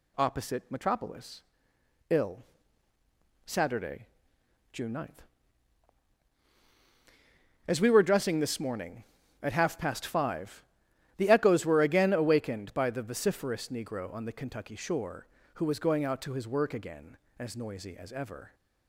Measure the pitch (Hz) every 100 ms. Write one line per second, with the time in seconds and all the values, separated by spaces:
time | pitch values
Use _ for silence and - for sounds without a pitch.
0 | _ - 135 - - 127 _ 131 190 233
1 | - - - - _ _ _ _ _ _
2 | _ 160 101 98 - _ _ _ _ _
3 | _ _ _ _ - - 151 120 78 71
4 | 113 _ _ _ _ _ _ - 117 123
5 | - - - _ _ _ _ _ _ _
6 | _ _ _ _ _ _ _ _ _ _
7 | _ _ _ _ _ _ - 165 226 226
8 | 175 202 196 156 147 - 139 113 87 107
9 | - _ _ _ 139 143 165 - 160 120
10 | - 165 135 82 98 - _ _ _ _
11 | _ - 196 220 208 175 156 156 151 180
12 | 190 190 156 156 - 110 101 - 131 117
13 | 113 117 143 - 135 110 - 120 107 104
14 | 92 110 113 - 127 120 - 110 - 165
15 | 95 90 - _ _ - 156 143 165 151
16 | 143 131 143 131 113 139 147 117 95 76
17 | 76 - _ - 120 117 110 98 95 87
18 | 92 127 127 73 - _ _ _